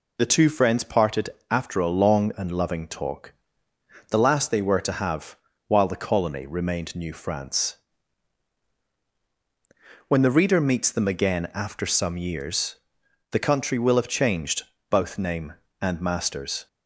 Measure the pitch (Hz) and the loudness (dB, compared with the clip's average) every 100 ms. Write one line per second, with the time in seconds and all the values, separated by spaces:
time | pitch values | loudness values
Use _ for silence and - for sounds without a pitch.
0 | _ - 120 - 156 151 123 117 - 117 | _ -2 0 4 2 4 2 2 0 2
1 | 107 107 - - _ 120 - 98 85 90 | 2 0 -6 -12 _ -2 0 -2 0 4
2 | 101 107 104 - 92 87 87 82 82 - | 4 4 2 -2 -4 -2 -2 -4 -8 -8
3 | 69 69 - _ _ _ _ _ _ - | -8 -8 -14 _ _ _ _ _ _ -20
4 | _ 110 123 143 - 107 98 95 92 92 | _ 2 4 2 0 -2 2 0 0 -4
5 | 95 78 - - _ _ _ 104 95 - | -4 -4 -8 -20 _ _ _ 2 2 -2
6 | - 107 85 69 67 85 87 87 82 90 | 0 0 0 -6 -6 -4 -2 -4 -6 -8
7 | 82 78 - 76 67 - - - _ _ | -8 -8 -8 -8 -6 -4 -4 -8 _ _
8 | _ _ _ _ _ _ _ _ _ _ | _ _ _ _ _ _ _ _ _ _
9 | _ _ _ _ _ _ _ _ - - | _ _ _ _ _ _ _ _ -20 -20
10 | _ 135 131 135 190 185 139 123 - - | _ 2 4 4 4 4 4 2 0 0
11 | 98 90 98 87 85 98 104 - 98 - | -2 2 0 0 -4 -6 -6 -6 -2 -2
12 | 90 87 87 80 71 - - - _ _ | -2 -4 -4 -6 -4 -4 -6 -10 _ _
13 | _ _ _ 117 - 143 - 123 123 123 | _ _ _ -2 2 0 0 0 4 4
14 | - - 127 87 76 - - _ _ 101 | 2 0 0 0 -4 -6 -8 _ _ 0
15 | 92 - 92 85 78 - _ _ 95 85 | 0 -4 -4 -4 -8 -16 _ _ -4 -2
16 | 90 87 - 73 69 - - _ | -2 -2 -4 -6 -8 -10 -12 _